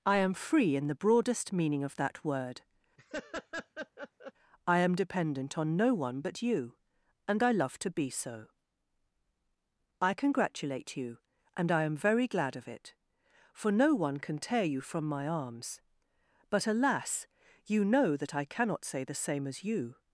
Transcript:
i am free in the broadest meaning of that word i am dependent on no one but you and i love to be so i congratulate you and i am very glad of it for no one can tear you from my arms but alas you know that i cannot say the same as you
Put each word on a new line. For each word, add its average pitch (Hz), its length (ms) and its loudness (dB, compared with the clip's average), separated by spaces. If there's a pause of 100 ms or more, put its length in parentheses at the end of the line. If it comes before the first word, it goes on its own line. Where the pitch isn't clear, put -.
i 196 120 4
am 190 160 4
free 202 420 4
in 139 120 0
the 147 100 -2
broadest 226 560 2
meaning 151 300 2
of 139 140 -6
that - 280 -4
word 131 380 -4 (2000)
i 175 120 4
am 180 140 2
dependent 160 640 -2
on 160 200 0
no 240 180 2
one 135 260 -2
but 180 220 -8
you 170 340 -2 (500)
and 208 160 0
i 247 80 4
love 170 280 0
to 196 120 -4
be 147 200 -2
so 113 380 -10 (1500)
i 185 100 4
congratulate 196 840 -2
you 120 200 -6 (380)
and 175 160 2
i 160 120 4
am 156 120 -2
very 226 320 2
glad 143 280 -2
of 123 120 -10
it - 260 -16 (600)
for 214 180 0
no 277 220 6
one 147 240 0
can 151 180 -4
tear 233 280 -2
you 139 180 -2
from 160 240 -4
my 143 200 -2
arms 127 540 -6 (720)
but 202 160 2
alas 226 600 0 (380)
you 208 220 2
know 208 320 4
that 143 160 -6
i 143 100 0
cannot 214 400 -2
say 135 200 -4
the 147 100 -8
same 143 320 -2
as 135 180 -8
you 165 320 -4 (180)